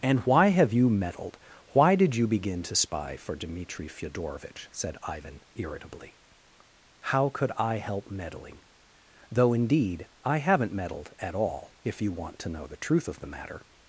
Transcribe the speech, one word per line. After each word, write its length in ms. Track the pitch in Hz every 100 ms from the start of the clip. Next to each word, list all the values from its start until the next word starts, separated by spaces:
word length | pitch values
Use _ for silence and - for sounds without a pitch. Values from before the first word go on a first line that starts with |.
"And 180 | 131 131
why 260 | 127 135 202
have 240 | 180 131
you 160 | 117 127
meddled? 480 | 104 87 - 90 - - - -
Why 220 | 135 160
did 200 | 190 185
you 120 | 117 113
begin 360 | 107 98 90
to 120 | 85
spy 420 | - - 78 69 69
for 180 | -
Dmitri 520 | 73 82 87 87 - 78
Fyodorovitch?" 800 | - - - 80 69 - - -
said 260 | - 85 76
Ivan 400 | - 78 69 69 _ -
irritably. 640 | 82 71 - - - - _ _ _ _ _ _ _ _
"How 300 | - 135 139
could 220 | - 131 -
I 200 | 113 110
help 320 | 98 101 -
meddling? 520 | 98 82 - 73 - - _ _ _ _ - -
Though, 240 | 110 123
indeed, 540 | 117 117 151 101 87 - _
I 140 | 127 151
haven't 340 | 147 185 113
meddled 400 | 98 90 - - -
at 160 | 92 92
all, 380 | 101 69 - -
if 180 | 117 -
you 100 | 104
want 280 | 85 78 -
to 100 | 85
know 160 | 78 73
the 100 | 73
truth 320 | - 160 -
of 120 | -
the 80 | -
matter. 340 | 69 - - - -